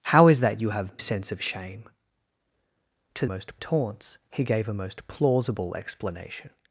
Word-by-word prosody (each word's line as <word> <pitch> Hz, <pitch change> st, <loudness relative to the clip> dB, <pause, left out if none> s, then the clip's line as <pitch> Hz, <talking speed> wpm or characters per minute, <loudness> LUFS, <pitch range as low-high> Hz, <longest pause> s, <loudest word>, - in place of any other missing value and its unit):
How 165 Hz, +2 st, +10 dB
is 155 Hz, -5 st, +8 dB
that 115 Hz, -3 st, +2 dB
you 110 Hz, -1 st, -1 dB
have 100 Hz, -2 st, -5 dB
sense 100 Hz, -3 st, -1 dB
of -, -, -7 dB
shame?' 95 Hz, +4 st, -5 dB, 1.3 s
To -, -, -1 dB
most 95 Hz, +1 st, -7 dB
taunts 135 Hz, -10 st, -3 dB
he 140 Hz, -, -2 dB
gave 110 Hz, -2 st, 0 dB
a 110 Hz, -, -4 dB
most 95 Hz, -1 st, -9 dB
plausible 125 Hz, -10 st, 0 dB
explanation. -, -, -9 dB
110 Hz, 150 wpm, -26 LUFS, 100-130 Hz, 1.3 s, How